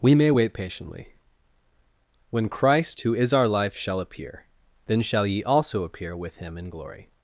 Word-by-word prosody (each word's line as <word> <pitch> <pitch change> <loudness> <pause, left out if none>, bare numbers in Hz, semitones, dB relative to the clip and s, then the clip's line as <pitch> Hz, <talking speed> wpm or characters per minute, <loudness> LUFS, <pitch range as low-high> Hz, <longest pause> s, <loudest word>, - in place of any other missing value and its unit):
We 130 +4 +7
may 150 0 +6
wait 115 -5 +3
patiently." 95 -2 -11 1.2
When 115 -2 -1
Christ, 140 +9 +2
who 115 -1 0
is 125 +2 0
our 130 -3 +5
life 100 -2 0
shall 95 -1 -4
appear, 90 - -13 0.4
then 110 +1 +1
shall 105 -2 0
ye 100 +1 -2
also 135 -7 +1
appear 85 +1 -10
with 85 -1 -11
Him 85 -2 -13
in 90 +1 -12
glory." 80 -2 -15
110 Hz, 175 wpm, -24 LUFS, 95-125 Hz, 1.2 s, We